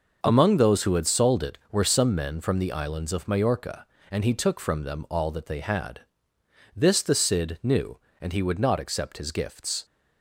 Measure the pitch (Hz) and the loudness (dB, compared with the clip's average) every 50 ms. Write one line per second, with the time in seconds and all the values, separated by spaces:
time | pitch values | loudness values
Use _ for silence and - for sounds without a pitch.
0 | _ _ _ _ - - 117 127 151 202 214 156 117 107 104 95 - 101 90 85 | _ _ _ _ 2 4 6 6 6 6 6 6 6 6 4 4 2 0 0 0
1 | 80 - - - 120 123 131 92 73 67 - - _ _ - 101 95 - - - | 0 0 0 2 2 2 2 0 -2 -6 -8 -14 _ _ -2 0 0 2 2 2
2 | 127 127 101 80 71 71 76 82 - - 95 92 92 87 - 78 73 73 78 80 | 2 2 2 0 -2 -4 -6 -6 -4 -2 -2 0 -2 -2 -4 -4 -4 -4 -4 -6
3 | 80 78 92 87 - - 101 98 104 117 123 - - - - - - _ _ _ | -4 -4 -4 -6 -2 -2 0 2 2 0 0 -2 -6 -12 -12 -12 -18 _ _ _
4 | _ - 98 104 101 120 120 - - 196 180 - - - 82 78 73 67 73 78 | _ -6 -4 0 0 0 0 2 0 -2 -2 0 -4 -4 -4 -2 -4 -6 -8 -8
5 | 78 _ - 85 78 80 78 80 76 - 78 71 - 107 107 92 - 57 - - | -8 _ -2 -2 -2 -2 -4 -6 -8 -8 -8 -8 -4 -2 -2 -2 -4 -8 -14 -18
6 | - _ _ _ _ _ _ _ _ _ _ _ - _ _ 101 139 180 202 - | -20 _ _ _ _ _ _ _ _ _ _ _ -20 _ _ 2 2 4 4 2
7 | - - 143 - - - 101 87 82 73 85 - - 120 135 95 60 50 - _ | 0 0 0 2 2 2 2 0 0 -2 -6 -6 -2 0 0 0 0 -4 -12 _
8 | _ _ _ _ - 90 87 101 92 90 87 90 117 135 101 76 73 - - - | _ _ _ _ -8 -4 -2 -2 0 0 0 0 2 0 0 0 -2 -6 -6 -6
9 | 73 - - - 87 76 - - 71 - - - - - - - - _ _ _ | -6 -8 -10 -10 -10 -6 -4 -6 -6 -6 -10 -12 -8 -8 -8 -8 -8 _ _ _
10 | _ _ _ _ | _ _ _ _